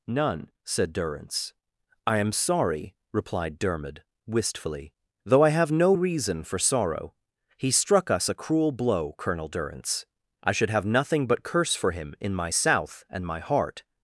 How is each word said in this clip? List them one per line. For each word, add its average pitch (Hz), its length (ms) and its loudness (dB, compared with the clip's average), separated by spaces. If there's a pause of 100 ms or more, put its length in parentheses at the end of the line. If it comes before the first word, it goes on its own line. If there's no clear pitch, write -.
"None," 113 420 -2 (140)
said 87 300 -2
Durrance. 80 600 -6 (540)
"I 214 100 4
am 208 140 2
sorry," 101 640 0 (160)
replied 85 480 -4
Dermod, 78 400 -4 (260)
wistfully, 82 680 -4 (300)
"though 131 200 6
I 156 60 8
have 160 220 2
no 170 240 4
reason 156 520 0
for 92 160 -6
sorrow. 98 560 0 (420)
He 135 140 -2
struck 185 400 2
us 90 180 2
a 98 60 -2
cruel 156 360 2
blow, 101 460 0
Colonel 80 320 -4
Durrance. 71 560 -6 (380)
I 98 100 2
should 104 160 2
have 107 160 0
nothing 131 420 0
but 113 160 0
curse - 320 0
for 92 180 0
him 78 280 -10
in 98 140 -2
my 85 160 -4
south 101 600 0
and 90 160 -6
my 82 140 -6
heart. 107 460 -2 (180)